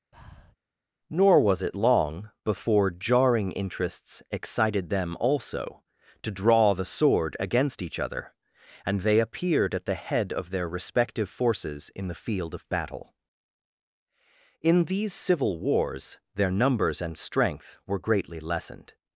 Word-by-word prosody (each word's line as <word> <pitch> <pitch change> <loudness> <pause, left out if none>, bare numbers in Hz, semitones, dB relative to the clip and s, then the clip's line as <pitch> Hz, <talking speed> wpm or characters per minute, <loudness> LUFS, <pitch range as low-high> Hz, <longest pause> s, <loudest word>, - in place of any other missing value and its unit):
Nor 190 +3 +6
was 95 -3 +2
it - - -3
long 100 -4 +2
before 105 -2 +2
jarring 115 +2 +2
interests 95 -2 -5
excited 105 -5 0
them 90 -4 -2
also 135 +4 -2 0.4
to 110 - -4
draw 105 +1 +5
the 95 0 -4
sword - - +2
against 130 0 0
each 85 -3 -6
other, - - -5 0.5
and 100 0 -1
they 105 +2 +4
appeared 145 +9 0
at - - -5
the - - -1
head - - -2
of 85 - -5
their 90 -3 -2
respective 105 +4 -1
forces 105 -12 -1
in 95 -1 -6
the 85 - -6
field 90 -3 -5
of - - -10
battle. - - -5 1.5
In 170 +1 +5
these 195 +1 -1
civil 140 - +2
wars - - -1 0.2
their 100 -2 +1
numbers 120 -1 +2
and 80 -2 -5
strength - - -1
were 100 -1 -3
greatly 95 -6 -1
lessened. 85 +1 -6
100 Hz, 135 wpm, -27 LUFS, 90-120 Hz, 1.5 s, Nor